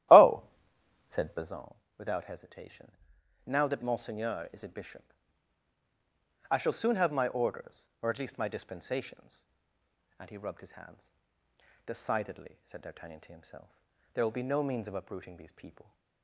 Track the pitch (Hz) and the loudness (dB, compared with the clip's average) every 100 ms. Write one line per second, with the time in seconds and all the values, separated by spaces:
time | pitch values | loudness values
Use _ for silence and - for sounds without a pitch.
0 | - 185 190 - - _ _ _ _ _ | 12 12 12 6 -12 _ _ _ _ _
1 | _ - 80 - 82 73 - - _ - | _ -6 -4 -6 -8 -10 -14 -20 _ -12
2 | 104 92 - 85 - - - - - _ | -6 -6 -6 -16 -16 -18 -18 -18 -20 _
3 | - - _ _ - 139 147 131 120 117 | -20 -20 _ _ -4 0 0 0 -2 -4
4 | - 107 113 92 85 101 98 104 - - | -4 -6 -4 -6 -10 -12 -12 -12 -14 -18
5 | _ _ _ _ _ _ _ _ _ _ | _ _ _ _ _ _ _ _ _ _
6 | _ _ _ _ - 131 165 - 233 208 | _ _ _ _ -2 0 0 0 0 2
7 | 175 143 127 123 117 - - - - _ | 0 0 -2 0 -2 -2 -16 -20 -20 _
8 | 113 113 131 - 107 104 - 90 - 131 | -4 -4 -6 -6 -6 -6 -10 -14 -6 -6
9 | - - - - _ _ _ _ _ _ | -6 -18 -20 -20 _ _ _ _ _ _
10 | _ _ 92 104 101 95 95 90 85 87 | _ _ -16 -10 -10 -10 -16 -18 -18 -20
11 | - _ _ _ _ _ - - - 113 | -20 _ _ _ _ _ -20 -18 -10 -8
12 | - 110 101 85 80 80 - 90 82 - | -2 -2 -2 -12 -16 -20 -18 -14 -14 -14
13 | 85 80 - 85 - - - _ _ _ | -14 -16 -18 -20 -18 -20 -20 _ _ _
14 | _ - 113 123 127 143 143 123 104 95 | _ -2 -2 -2 -2 0 0 -2 -4 -8
15 | - 95 92 85 80 - 82 - - _ | -8 -12 -12 -18 -20 -18 -18 -18 -20 _
16 | _ _ | _ _